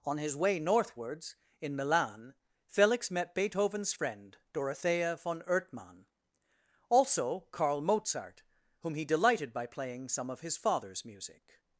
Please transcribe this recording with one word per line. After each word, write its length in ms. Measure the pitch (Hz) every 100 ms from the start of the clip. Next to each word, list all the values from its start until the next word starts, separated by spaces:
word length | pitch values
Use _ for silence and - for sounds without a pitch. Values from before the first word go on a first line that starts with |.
On 140 | - 147
his 180 | 151
way 240 | 139 190 180
northwards, 760 | 156 226 - 120 117 156 - - _ _
in 160 | 147
Milan, 580 | 139 139 165 131 107 120 - _ _
Felix 460 | _ - 208 240 -
met 240 | 180 170
Beethoven's 580 | - 202 185 202 208 196
friend, 460 | - 143 104 101 - _
Dorothea 640 | 156 139 147 180 170 170 165
von 260 | 175 165
Ertmann; 640 | 175 180 180 120 90 90 - _ _ _ _ _ _ _ _
also, 580 | 240 269 - 127 180 -
Karl 300 | - 151 147
Mozart, 600 | 160 214 - 135 92 - _ _ _ _
whom 140 | 165 151
he 100 | 151
delighted 480 | 156 220 220 139
by 120 | 120 120
playing 440 | - 131 123 131
some 200 | - 127
of 120 | 127
his 160 | 123 -
father's 480 | 226 160 101 92 120
music. 540 | 98 - - _ _ _